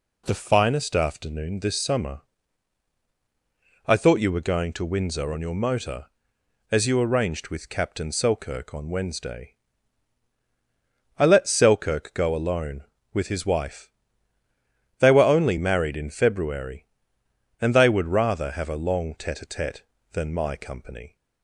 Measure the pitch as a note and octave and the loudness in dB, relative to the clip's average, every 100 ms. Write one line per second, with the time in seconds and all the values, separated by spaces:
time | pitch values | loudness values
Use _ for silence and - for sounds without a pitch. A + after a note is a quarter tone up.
0 | _ _ - G2 - G#2 G#2+ D3 - F2 | _ _ -6 -6 2 4 4 0 -2 0
1 | D#2 - D#2+ D2+ D#2 G2 G2+ - - C3+ | 0 -4 -10 -8 -6 -4 -4 -4 -4 -4
2 | D2 C2+ _ _ _ _ _ _ _ _ | -4 -10 _ _ _ _ _ _ _ _
3 | _ _ _ _ _ _ _ _ - A2 | _ _ _ _ _ _ _ _ 0 4
4 | E3 E3 G#2 E2+ E2 F2 E2+ - F2 G2 | 6 4 2 0 -2 -2 -2 -4 -4 -2
5 | F#2 D#2+ C#2+ D#2 E2+ F2 A#2+ B2+ - C2 | -2 -4 -6 -6 -6 -4 -2 -2 -6 -12
6 | - _ _ _ _ _ _ A2 A2+ B2+ | -14 _ _ _ _ _ _ 0 2 0
7 | A#2+ B2+ G#2 D#2 - D#2+ - - F2 - | 2 0 0 -4 -8 -12 -8 -6 -6 -6
8 | D#2 - A#2+ A2 - B1+ - D#2 D2+ F#2 | -8 -2 0 -2 -6 -10 -10 -12 -6 -4
9 | F#2+ - C2+ A#1+ B1 _ _ _ _ _ | -6 -8 -10 -12 -16 _ _ _ _ _
10 | _ _ _ _ _ _ _ _ _ _ | _ _ _ _ _ _ _ _ _ _
11 | _ - D3+ G3 - - A2+ G#2+ - D2+ | _ 2 6 6 4 4 6 6 2 -4
12 | - - E2 D#2+ E2+ F2 D2+ C#2 - _ | -4 -2 0 0 0 -2 -4 -10 -14 _
13 | _ G#2 F#2 G2 F#2+ E2+ C2+ - - _ | _ -6 -4 -4 0 -2 -2 -12 -20 _
14 | _ _ _ _ _ _ _ _ _ _ | _ _ _ _ _ _ _ _ _ _
15 | C3 C3+ B2 D#3 D3+ E2+ F2+ F#2 D#2 D2 | 6 8 6 4 2 0 0 0 0 -4
16 | D2+ - A#2+ G2 D#2 C#2+ C2 C2 _ _ | -8 0 0 0 -4 -4 -8 -12 _ _
17 | _ _ _ _ _ _ A#2 B2 B2+ G#2 | _ _ _ _ _ _ 2 6 6 4
18 | E2 G2 A2+ F2+ C#2+ D2+ D#2+ D#2 E2+ F2+ | 2 2 2 -2 -4 -4 -6 -4 -2 -2
19 | E2 D#2+ - D2+ - - D#2 - _ _ | -4 -8 -8 -8 -10 -6 -6 -8 _ _
20 | _ - D#2 E2+ D2+ C#2 - C2 - B1+ | _ -6 -4 -4 -4 -6 -10 -12 -12 -16
21 | A#1+ _ _ _ | -18 _ _ _